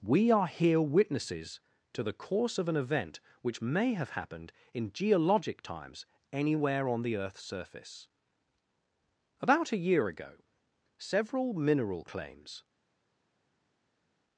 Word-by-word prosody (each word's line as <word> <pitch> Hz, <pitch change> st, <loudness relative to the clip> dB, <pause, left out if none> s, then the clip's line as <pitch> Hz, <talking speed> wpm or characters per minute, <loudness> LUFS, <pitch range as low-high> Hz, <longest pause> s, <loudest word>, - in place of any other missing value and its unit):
We 180 Hz, -, +5 dB
are 205 Hz, -5 st, +5 dB
here 165 Hz, -1 st, +3 dB
witnesses 140 Hz, -, 0 dB, 0.3 s
to -, -, -4 dB
the -, -, -4 dB
course 225 Hz, +4 st, -2 dB
of 190 Hz, -2 st, -1 dB
an 170 Hz, -, 0 dB
event 135 Hz, -, -2 dB, 0.2 s
which 120 Hz, -2 st, -4 dB
may 190 Hz, -, +1 dB
have 150 Hz, -, -5 dB
happened 85 Hz, -3 st, -9 dB, 0.2 s
in 115 Hz, -5 st, -5 dB
geologic 195 Hz, -2 st, +2 dB
times 75 Hz, -6 st, -12 dB, 0.3 s
anywhere 140 Hz, -2 st, +1 dB
on 120 Hz, -1 st, -1 dB
the 120 Hz, -2 st, -1 dB
earth's 95 Hz, -1 st, -7 dB
surface." -, -, -12 dB, 1.3 s
About 285 Hz, +3 st, +4 dB
a 225 Hz, -, +1 dB
year 180 Hz, -, +3 dB
ago 85 Hz, -, -11 dB, 0.6 s
several 235 Hz, +6 st, -1 dB
mineral 140 Hz, -, +1 dB
claims 75 Hz, 0 st, -12 dB
150 Hz, 120 wpm, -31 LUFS, -, 1.3 s, We